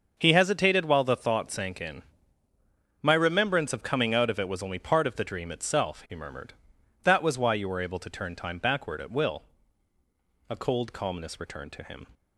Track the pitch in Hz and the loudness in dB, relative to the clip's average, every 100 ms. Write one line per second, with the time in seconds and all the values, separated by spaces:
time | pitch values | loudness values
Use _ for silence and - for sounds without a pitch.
0 | _ _ 165 170 190 190 190 190 160 143 | _ _ 6 6 4 2 4 2 4 4
1 | 131 123 117 113 - - 95 90 80 69 | 4 0 2 0 -2 -6 -6 -6 -10 -10
2 | - _ _ _ _ _ _ _ _ _ | -16 _ _ _ _ _ _ _ _ _
3 | 143 160 165 180 214 180 147 113 - 135 | 4 4 4 4 2 2 0 -4 -2 0
4 | 117 113 117 101 95 95 95 92 - 160 | 2 4 2 0 -4 -4 -4 -8 0 2
5 | 143 - - 92 85 78 - 151 82 - | 2 -4 -6 -6 -8 -8 -2 0 0 -6
6 | - 85 73 65 - - - _ _ _ | -14 -12 -10 -12 -14 -20 -20 _ _ _
7 | 175 190 160 127 120 107 98 92 90 90 | 2 4 2 2 2 2 -2 -2 -4 -6
8 | 87 - 90 87 90 87 117 139 - 78 | -8 -8 -8 -6 -8 -2 -2 -2 -4 -10
9 | 71 120 151 76 _ _ _ _ _ _ | -6 -2 -2 -4 _ _ _ _ _ _
10 | _ _ _ _ _ 117 - 123 117 - | _ _ _ _ _ -6 -2 -2 -4 -4
11 | 101 87 80 - - 78 73 - - 67 | -4 -4 -8 -12 -12 -10 -12 -14 -14 -16
12 | - _ _ | -18 _ _